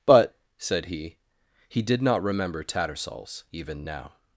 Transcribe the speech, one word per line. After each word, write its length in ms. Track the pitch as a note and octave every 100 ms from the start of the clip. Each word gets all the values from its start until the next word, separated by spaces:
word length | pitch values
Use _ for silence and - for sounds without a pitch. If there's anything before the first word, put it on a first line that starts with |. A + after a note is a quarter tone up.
But, 300 | - C3 - _ _ _
said 280 | - F2+
he, 320 | E2 D#2 E2 _ _ _ _ _ _
he 120 | A#2+
did 200 | G#2+ B2
not 220 | C3 G#2+
remember 400 | G2+ G2 F#2 D#2+
Tattersall's 800 | D#2 F#2+ D#2+ D2+ - A1+ - - _
even 340 | E2 D2+ D2
now. 280 | D2+ D2 C2 _ _